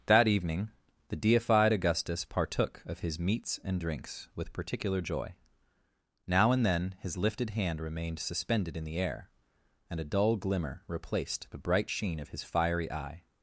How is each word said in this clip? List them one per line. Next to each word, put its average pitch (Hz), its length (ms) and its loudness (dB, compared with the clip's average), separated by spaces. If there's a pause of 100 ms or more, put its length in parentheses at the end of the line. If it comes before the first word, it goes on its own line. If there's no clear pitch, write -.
That 113 200 8
evening 95 440 2 (380)
the - 60 -4
deified 110 580 4
Augustus 87 520 0
partook - 640 -2
of 85 140 0
his 82 180 -2
meats 98 460 0
and 92 160 0
drinks 80 540 -6
with - 180 -6
particular 95 480 -2
joy. 80 340 -4 (920)
Now 98 260 4
and 127 120 2
then 90 360 2
his 85 160 -6
lifted 107 340 0
hand 92 300 -2
remained 82 380 -4
suspended 85 580 -2
in 80 80 -4
the 78 140 -4
air, 78 320 -4 (600)
and 85 80 -2
a 80 60 -2
dull 101 320 2
glimmer 90 500 -2
replaced - 640 -4
the - 80 -12
bright 85 320 0
sheen 82 300 -4
of 73 80 -10
his - 160 -10
fiery 85 480 0
eye. 76 300 -8 (200)